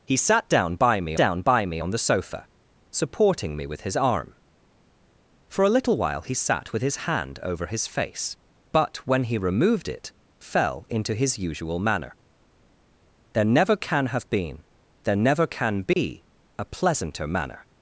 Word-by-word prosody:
He 135 - +1
sat 220 - +4
down 90 -3 +3
by 115 +3 +4
me 80 -3 -5
down 90 -1 +3
by 125 -1 +4
me 80 -3 -5
on 85 +3 -4
the 115 - -1
sofa, - - 0 0.4
supporting 185 - +1
me 70 -2 -7
with 75 0 -9
his - - -4
arm. - - 0 1.1
For 195 - 0
a 195 - +6
little 245 -1 +3
while - - -2
he 130 - -5
sat - - 0
with 110 - -2
his 140 +2 0
hand 70 +1 -3
over 85 -1 -4
his 115 0 -2
face, - - -4 0.4
but - - +2
when 130 0 +2
he 115 -1 -2
removed 140 - +2
it, - - -9 0.3
fell - - -1
into 110 -1 -2
his 130 0 +1
usual 85 -1 -5
manner. 100 -4 -1 1.2
There 105 - +3
never 185 - +5
can 145 -7 0
have 125 -3 -4
been, 90 - -3 0.4
there 100 - +1
never 140 +9 +4
can 110 -9 -2
be, 95 - -1 0.3
a - - -5
pleasanter - - -2
manner. - - -4
110 Hz, 170 wpm, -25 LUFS, 90-135 Hz, 1.2 s, a